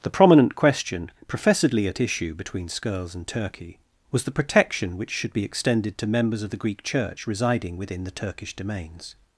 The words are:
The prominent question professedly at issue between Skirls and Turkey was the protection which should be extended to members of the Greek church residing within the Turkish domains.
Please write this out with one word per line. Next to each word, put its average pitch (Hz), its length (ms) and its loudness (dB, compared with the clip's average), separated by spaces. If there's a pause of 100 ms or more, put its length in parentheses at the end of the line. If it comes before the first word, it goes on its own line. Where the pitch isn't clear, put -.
The - 140 -4
prominent 165 380 10
question 92 560 0 (160)
professedly 120 600 2
at 90 140 -4
issue 87 320 -2
between 90 360 -8
Skirls 92 440 -6
and 87 140 -10
Turkey 92 500 -8 (340)
was 127 120 0
the - 140 -4
protection 107 600 0
which 104 140 -8
should - 200 -6
be 101 140 -2
extended 107 540 0
to 113 80 -4
members 113 340 0
of 104 120 -6
the 107 60 -6
Greek 104 260 -4
church 107 440 -4
residing 113 500 -2
within 92 280 -6
the 92 100 -8
Turkish - 400 -8
domains. 90 600 -10 (220)